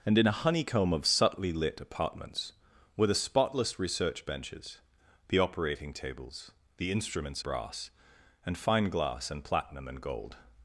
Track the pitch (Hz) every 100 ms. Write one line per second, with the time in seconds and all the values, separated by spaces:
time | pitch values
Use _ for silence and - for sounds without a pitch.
0 | - 107 110 104 160 165 147 113 92 80
1 | - - 113 - 95 80 78 - - -
2 | 85 - - - - _ _ _ _ -
3 | 104 101 - 131 135 135 113 - 90 -
4 | 90 - - 69 - - - - _ _
5 | _ _ - 92 90 - 78 71 73 -
6 | 65 65 64 - - _ _ _ 87 101
7 | - 87 73 69 71 64 55 - - _
8 | - - - _ - 90 - 110 101 85
9 | 71 64 - 73 - 82 - 69 65 65
10 | 69 60 52 - - -